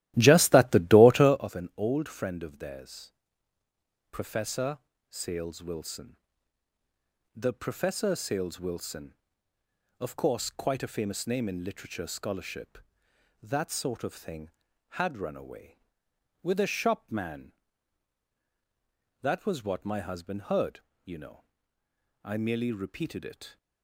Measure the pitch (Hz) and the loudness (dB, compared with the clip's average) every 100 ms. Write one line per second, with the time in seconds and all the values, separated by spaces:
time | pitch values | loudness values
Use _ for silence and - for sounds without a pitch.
0 | _ - 117 170 - 139 - 104 85 107 | _ 6 8 8 10 8 8 4 10 12
1 | 120 - 139 139 104 92 87 - 107 143 | 12 10 4 4 -4 -8 -12 -6 -4 -4
2 | 147 - 101 90 82 71 78 67 65 - | -6 -8 -8 -8 -10 -12 -14 -14 -16 -20
3 | - _ _ _ _ _ _ _ _ _ | -20 _ _ _ _ _ _ _ _ _
4 | _ - - 113 107 - 131 147 _ _ | _ -10 -6 -6 -6 -4 -6 -6 _ _
5 | _ - - 85 85 82 85 82 - - | _ -12 -8 -6 -8 -10 -10 -10 -10 -14
6 | 64 69 _ _ _ _ _ _ _ _ | -16 -20 _ _ _ _ _ _ _ _
7 | _ _ _ 113 123 120 - - 185 - | _ _ _ -4 -4 -2 -10 -4 -4 -2
8 | 208 170 - 98 90 - 90 85 - 78 | -2 -2 -2 -4 -4 -6 -6 -6 -10 -12
9 | 71 _ _ _ _ _ _ _ _ _ | -16 _ _ _ _ _ _ _ _ _
10 | 123 - 156 117 - - - 135 123 - | -10 0 0 0 -6 -4 -4 -2 -4 -4
11 | 101 95 - 127 110 90 90 - - - | -4 -4 -4 -4 -4 -4 -8 -10 -14 -10
12 | 82 - 110 98 - - - - - _ | -10 -8 -6 -8 -8 -12 -14 -20 -20 _
13 | _ _ _ _ 107 139 165 - 143 113 | _ _ _ _ -6 -4 -4 -4 -4 -6
14 | 98 - - 82 78 _ _ _ _ - | -8 -10 -12 -12 -14 _ _ _ _ -4
15 | 180 120 82 69 67 57 50 _ _ _ | -4 -4 -10 -10 -16 -16 -18 _ _ _
16 | _ _ _ _ 165 190 196 - 233 214 | _ _ _ _ -4 -2 -2 0 -2 -2
17 | _ 110 87 73 65 _ _ _ _ _ | _ -6 -6 -10 -18 _ _ _ _ _
18 | _ _ _ _ _ _ _ _ _ _ | _ _ _ _ _ _ _ _ _ _
19 | _ _ 131 180 220 156 104 92 101 107 | _ _ -4 -2 -4 -4 -4 -6 -4 -6
20 | 90 90 85 101 - 196 87 - _ _ | -6 -10 -8 -12 -2 -2 -2 -6 _ _
21 | - 80 69 - _ _ _ _ _ _ | -14 -14 -14 -20 _ _ _ _ _ _
22 | _ _ 101 107 110 117 120 104 95 - | _ _ -8 -4 -2 -2 -4 -4 -8 -8
23 | 165 98 55 - - - _ _ | -8 -8 -12 -16 -20 -20 _ _